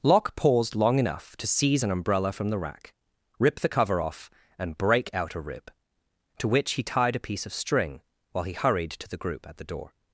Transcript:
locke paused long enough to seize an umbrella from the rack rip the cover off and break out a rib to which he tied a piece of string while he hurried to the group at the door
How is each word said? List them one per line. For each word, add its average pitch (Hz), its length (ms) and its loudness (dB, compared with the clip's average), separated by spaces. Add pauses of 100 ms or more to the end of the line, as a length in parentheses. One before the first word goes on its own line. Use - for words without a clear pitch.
locke 175 320 4
paused 120 400 4
long 110 220 4
enough 104 400 -2
to - 80 -10
seize 139 400 2
an 101 80 0
umbrella 95 400 0
from 104 160 -4
the 107 100 -2
rack - 360 -10 (440)
rip 135 220 2
the 170 80 0
cover 98 320 2
off - 300 -6 (280)
and 87 200 -6
break 113 360 2
out 87 220 -4
a 82 60 -6
rib 71 280 -12 (680)
to 117 100 -4
which 127 240 0
he 127 120 -4
tied 123 340 0
a - 80 -8
piece 101 200 -6
of 104 60 -12
string 92 500 -2 (300)
while 87 140 -2
he 92 80 -6
hurried 87 380 0
to - 180 -14
the 90 80 -10
group 82 300 -6
at 78 100 -16
the 82 80 -14
door - 280 -10 (200)